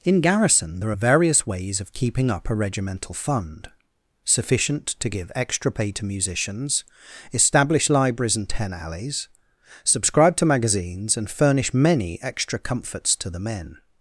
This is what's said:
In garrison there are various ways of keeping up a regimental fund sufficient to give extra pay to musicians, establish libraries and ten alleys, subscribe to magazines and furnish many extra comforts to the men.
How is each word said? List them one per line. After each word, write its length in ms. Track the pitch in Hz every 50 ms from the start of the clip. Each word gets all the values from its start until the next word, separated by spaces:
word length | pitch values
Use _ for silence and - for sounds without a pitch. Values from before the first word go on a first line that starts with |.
| _
In 160 | 175 190 185
garrison 600 | 156 170 196 214 220 - - - 90 80 80
there 140 | 92 104 110
are 280 | 107 95 110 120 135
various 300 | 160 175 165 147 - -
ways 340 | 117 98 92 92 98 98 -
of 120 | 98 - _
keeping 360 | - 127 120 - 127 131 127
up 200 | 104 82 - -
a 60 | 117
regimental 600 | 107 107 98 92 107 98 98 95 92 - - 90
fund 560 | - - - 143 120 90 78 76 - - - _ _ _ _ _ _ _ _ _ _ _
sufficient 640 | - - - - - 131 113 - - 143 - - - - _
to 100 | - 117
give 220 | 104 101 87 90 -
extra 340 | 131 127 - - - - 135
pay 180 | - - 110 104
to 160 | 98 - 107
musicians, 800 | 98 98 98 92 95 87 - - - 98 110 139 143 - - - _ _ _ - - - - - - -
establish 560 | 120 - - - 147 143 143 160 143 - -
libraries 460 | 147 135 135 131 120 117 123 110 -
and 140 | 110 101 -
ten 240 | - - 117 95 90
alleys, 560 | 85 87 82 82 85 110 139 143 - - _ _ _ _ _ _ _ _ _ - - _
subscribe 500 | - - 123 - - - 151 156 180 175
to 100 | - 170
magazines 680 | 160 143 127 113 113 104 101 87 90 90 92 104 110 -
and 160 | 117 107 -
furnish 420 | - - 147 143 139 139 123 - -
many 480 | 127 143 165 175 131 95 85 85 -
extra 380 | - 131 - - - - - 110
comforts 560 | _ - 127 117 - - - - - - -
to 140 | _ - 98
the 100 | 85 87
men. 380 | 98 113 113 95 80 69 69 - _ _ _ _